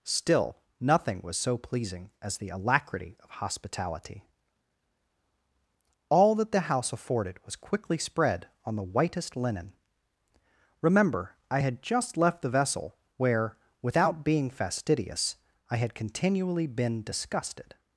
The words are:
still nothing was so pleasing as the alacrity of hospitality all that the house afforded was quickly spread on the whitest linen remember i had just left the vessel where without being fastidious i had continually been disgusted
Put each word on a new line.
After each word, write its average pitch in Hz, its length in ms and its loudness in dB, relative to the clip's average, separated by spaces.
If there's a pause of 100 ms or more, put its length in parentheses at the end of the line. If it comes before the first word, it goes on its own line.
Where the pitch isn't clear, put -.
still 110 540 0 (220)
nothing 127 440 2
was 87 140 -6
so 123 200 0
pleasing 95 520 -6 (120)
as 101 160 -6
the 98 120 -8
alacrity 95 720 0
of - 80 -20
hospitality - 960 -8 (1800)
all 202 260 6
that 220 160 -2
the 196 100 2
house 143 300 0
afforded 110 540 -4
was - 100 -12
quickly - 420 -4
spread 120 480 0 (200)
on 110 100 -4
the 101 80 -4
whitest 135 540 -2
linen 101 340 -4 (1080)
remember 160 540 4 (140)
i 139 120 2
had 131 240 -2
just 226 340 -2
left 170 240 2
the 131 80 -2
vessel 123 480 0 (220)
where 113 400 2 (240)
without 160 420 2
being 151 260 2
fastidious - 840 -2 (340)
i 120 60 0
had 113 180 0
continually 180 720 -2
been 117 360 -2
disgusted - 720 -8 (220)